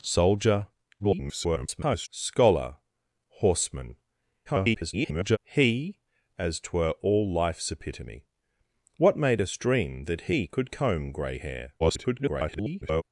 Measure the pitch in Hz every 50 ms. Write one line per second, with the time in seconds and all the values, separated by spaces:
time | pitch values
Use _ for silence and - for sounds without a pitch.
0 | - - - 85 87 92 104 104 - 113 104 101 101 - _ _ _ _ _ _
1 | 104 104 92 92 67 71 - - - 87 80 - 64 - - - - 151 120 -
2 | - - - - - - - - 123 110 90 71 64 62 - _ _ _ _ _
3 | _ _ _ _ _ _ _ - - 98 85 - - - - 67 64 58 60 _
4 | _ _ _ _ _ _ _ _ _ - 147 95 95 113 110 - 85 - - 95
5 | - - - 85 98 - 113 - _ - - 147 139 117 113 123 151 190 202 _
6 | _ _ _ _ _ _ _ - 92 85 82 - - - - 87 82 80 78 _
7 | - 95 104 104 107 98 85 82 85 85 82 - - - - - - - - -
8 | 64 57 55 65 _ _ _ _ _ _ _ _ _ _ _ _ _ _ _ -
9 | 156 202 - - 151 131 120 98 98 - - - - 123 131 127 90 69 65 65
10 | 71 82 85 82 - - - 147 92 - - - 131 131 - - 147 123 92 78
11 | 71 69 69 71 71 65 65 62 - 73 65 62 62 67 _ _ 82 82 - -
12 | - 127 123 127 139 - 76 67 71 78 - 87 104 143 175 196 - - 80 82
13 | - _